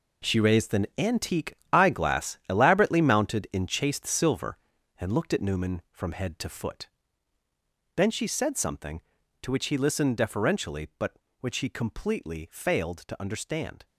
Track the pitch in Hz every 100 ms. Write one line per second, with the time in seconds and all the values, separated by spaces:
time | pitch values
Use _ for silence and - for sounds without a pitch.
0 | _ _ - 113 107 110 - 104 104 -
1 | 196 240 - 170 - - _ 160 190 123
2 | 76 69 - - - 95 139 190 208 170
3 | 151 107 104 110 - 95 92 - 143 139
4 | - - 165 110 53 - _ _ _ _
5 | 92 123 - - 98 95 92 87 _ -
6 | 92 85 95 78 95 - 90 - - _
7 | _ _ _ _ _ _ _ _ _ -
8 | 208 - 214 - 285 277 - - 76 80
9 | _ _ _ _ - 131 - 143 139 -
10 | 143 117 110 107 117 190 - 73 78 _
11 | 104 _ _ _ 127 - 131 - 113 -
12 | 208 220 - 82 80 - - 151 82 85
13 | - - 95 110 - 156 117 - -